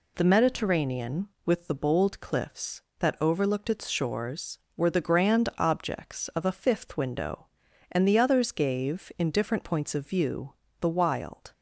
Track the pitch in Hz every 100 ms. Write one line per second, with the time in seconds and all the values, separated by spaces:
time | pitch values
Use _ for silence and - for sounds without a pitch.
0 | _ - 180 202 254 - 202 170 139 127
1 | 117 147 202 _ - 175 - 139 147 165
2 | 196 - - 135 - - - - _ _
3 | 160 - 156 170 202 202 - 214 - -
4 | 123 117 117 156 - - _ - 170 175
5 | - 170 196 226 226 - 165 151 - -
6 | - - - 165 185 - 269 220 - -
7 | 127 120 78 - - _ _ _ _ 180
8 | 190 214 254 262 240 - 139 127 131 175
9 | - - 165 175 214 220 - 160 147 147
10 | 139 185 139 117 135 _ _ _ 170 170
11 | 170 127 80 - - _